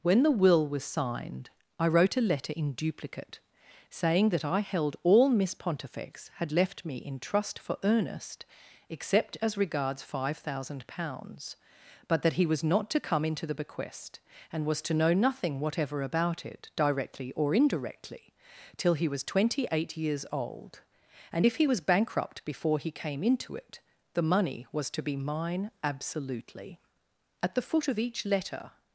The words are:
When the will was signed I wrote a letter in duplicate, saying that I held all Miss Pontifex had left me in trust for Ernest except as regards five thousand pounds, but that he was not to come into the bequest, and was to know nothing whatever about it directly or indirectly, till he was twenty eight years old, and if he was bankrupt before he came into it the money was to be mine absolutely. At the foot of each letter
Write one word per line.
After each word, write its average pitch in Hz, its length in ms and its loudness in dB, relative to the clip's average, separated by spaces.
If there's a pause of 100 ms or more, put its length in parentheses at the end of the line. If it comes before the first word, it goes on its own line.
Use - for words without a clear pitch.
When 202 220 6
the 311 80 6
will 185 360 6
was 143 160 -4
signed 131 680 -4 (260)
I 165 100 4
wrote 170 300 6
a 254 40 2
letter 170 320 0
in 147 200 -2
duplicate, - 680 -6 (520)
saying 180 380 2
that 180 140 0
I 165 180 0
held 156 420 -2
all 226 260 8
Miss 202 240 2
Pontifex - 840 -6
had 156 140 -2
left 180 340 0
me 139 120 -6
in 135 220 -8
trust - 400 -2
for - 240 -4
Ernest - 600 -2 (460)
except - 540 0
as 220 160 -2
regards 147 420 -2
five 135 380 -4
thousand 135 480 -8
pounds, - 680 -10 (520)
but 160 160 0
that 160 100 4
he 175 140 4
was 151 160 0
not 180 260 2
to 302 100 0
come 151 240 0
into 160 220 -4
the 151 80 -4
bequest, - 680 -10 (320)
and 156 140 -4
was 151 160 0
to - 140 0
know 160 180 6
nothing 185 460 2
whatever 143 420 -2
about 165 460 -2
it - 280 -14
directly 139 580 0
or 147 200 0
indirectly, 190 800 0 (440)
till 175 160 4
he 156 120 0
was 135 160 -2
twenty 233 480 0
eight 160 280 -4
years 151 340 -2
old, - 480 -8 (500)
and 180 160 2
if 233 120 4
he 311 100 4
was 269 160 2
bankrupt - 640 0
before 151 360 -2
he 156 120 -4
came 147 320 -6
into 240 320 0
it - 240 -14 (340)
the 170 80 0
money 156 520 0
was 151 160 -4
to - 120 -6
be 139 140 -4
mine 165 560 -4 (120)
absolutely. 135 1000 -8 (600)
At - 140 -4
the 247 60 2
foot - 260 0
of 233 100 -2
each 233 280 -6
letter - 460 -4 (240)